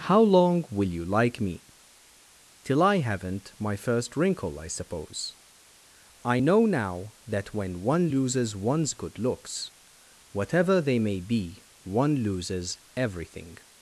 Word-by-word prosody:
How 195 +5 +7
long 180 -5 +6
will 100 -1 0
you 85 -2 -5
like 115 +6 +2
me? 95 -7 -4 1.0
Till 140 +4 +2
I 200 +2 +6
haven't 100 - -5
my 105 -1 -3
first 120 +4 -2
wrinkle, 170 - 0
I 80 - -12
suppose. - - -7 0.9
I 120 +1 +3
know 180 - +6
now 105 - -1 0.2
that 100 -2 -4
when 95 -4 -5
one 170 - +3
loses 130 -6 0
one's 125 +7 0
good - - -11
looks, - - -4 0.6
whatever 180 - +3
they 135 -7 +1
may 100 -4 -1
be, 95 -2 -4 0.2
one 125 +10 +1
loses 95 -6 -3 0.2
everything.... 100 -11 -6
115 Hz, 135 wpm, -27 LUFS, 95-150 Hz, 1.0 s, How